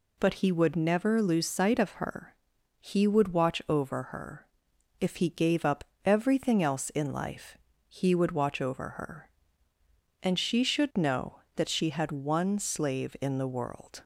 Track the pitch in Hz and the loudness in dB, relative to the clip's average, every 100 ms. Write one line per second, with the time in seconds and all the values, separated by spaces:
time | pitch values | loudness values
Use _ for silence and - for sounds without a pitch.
0 | _ _ 196 - 190 170 165 160 160 175 | _ _ 0 2 0 4 2 4 2 2
1 | 208 226 202 165 160 - 190 247 202 - | 2 2 2 0 0 0 2 2 0 -2
2 | - - - _ _ _ _ _ - 196 | -8 -8 -16 _ _ _ _ _ -4 0
3 | 208 214 196 170 165 - - 151 135 127 | 4 4 4 2 2 0 0 0 0 -6
4 | 131 - - 147 _ _ _ _ _ _ | -8 -10 -10 -14 _ _ _ _ _ _
5 | 180 - 170 - 165 165 147 143 - _ | -4 0 -2 2 2 2 0 -2 -6 _
6 | 190 214 247 269 - 220 151 135 - 151 | 2 2 4 0 2 2 2 0 -4 -4
7 | 143 131 - - - - _ _ _ - | -4 -4 -6 -10 -18 -20 _ _ _ -2
8 | 185 175 175 165 143 - 131 131 135 - | 2 4 2 0 -2 -2 -6 -4 -8 -8
9 | - 156 - _ _ _ _ _ _ _ | -12 -14 -20 _ _ _ _ _ _ _
10 | _ _ 185 180 - 233 254 - 285 202 | _ _ -2 0 0 0 2 2 0 2
11 | 147 127 - - _ - 165 - 160 147 | 0 0 -4 -14 _ -4 -2 0 -2 -2
12 | 156 147 139 160 185 202 - - 151 131 | -4 -4 0 0 2 -2 -4 -2 -2 -2
13 | 131 - 139 135 131 127 120 - - - | -6 -4 -2 -2 -2 -4 -6 -10 -16 -18